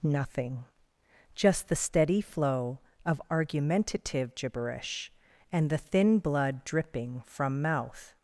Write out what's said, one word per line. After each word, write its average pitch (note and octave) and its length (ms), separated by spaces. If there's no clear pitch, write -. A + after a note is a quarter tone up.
Nothing. C3 600
Just - 340
the E3 60
steady E3+ 480
flow C3 580
of D#3+ 240
argumentative D3+ 1040
gibberish. A#2+ 800
And D#3+ 180
the D#3 80
thin G#3 420
blood C#3 440
dripping B2 640
from C#3 360
mouth. C#3+ 520